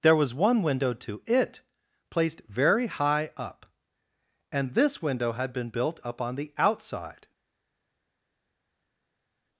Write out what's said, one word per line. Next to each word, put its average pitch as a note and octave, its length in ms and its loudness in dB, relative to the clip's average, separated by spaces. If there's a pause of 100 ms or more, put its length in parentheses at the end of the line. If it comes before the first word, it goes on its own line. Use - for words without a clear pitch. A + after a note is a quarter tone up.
There D#3+ 140 8
was C#3+ 180 2
one G#3 300 2
window C3+ 300 0
to G#2+ 320 -8
it, - 360 0 (480)
placed E3 380 -2
very D#3+ 400 2
high D3+ 500 -2
up, - 300 -10 (840)
and C3+ 220 -2
this C4+ 280 2
window B2 320 -2
had B2 200 -6
been A#2+ 160 -4
built A#2+ 340 -2
up A#2+ 160 -8
on B2 160 -4
the D3 220 -8
outside. C3+ 680 -2 (2250)